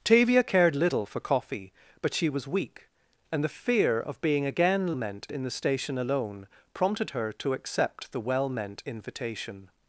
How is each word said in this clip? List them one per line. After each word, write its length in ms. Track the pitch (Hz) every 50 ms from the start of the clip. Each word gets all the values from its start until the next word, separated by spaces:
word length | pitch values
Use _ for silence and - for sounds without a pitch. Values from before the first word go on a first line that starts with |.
| _
Tavia 400 | - 226 233 240 226 247 254 247
cared 320 | - - 185 175 170 143
little 300 | 139 165 175 139 117 104
for 140 | - - 120
coffee, 540 | - - 143 127 - - 139 104 95 92 _ _ - - _ _
but 120 | - 151 -
she 160 | - 175 156
was 180 | 135 139 127
weak, 400 | 135 151 196 - - _ - - _ _ _ _ _ _ _ _ _
and 120 | - 147 147
the 60 | 151
fear 500 | - - - - 247 226 175 131 113 113
of 220 | - - 135 _
being 240 | - 156 147 143 143
again 480 | 139 127 - 170 180 190 196 190 175 160
meant 340 | 127 117 104 98 101 - -
in 120 | - 139 131
the 80 | 127
station 460 | - - - 143 139 127 - - 139
alone 500 | 127 127 123 139 139 120 104 101 98 98 - _ - _ _ _
prompted 380 | - 185 196 214 - 196 156
her 220 | - 127 110 110 107
to 200 | - - 139 135
accept 580 | 127 - - - - 156 - _ - - -
the 100 | - 127
well 280 | 107 120 131 131 139 135
meant 340 | 127 120 104 101 101 - -
invitation. 840 | 139 117 110 101 - - - 123 117 110 - - - 101 98 98 95 _ _ _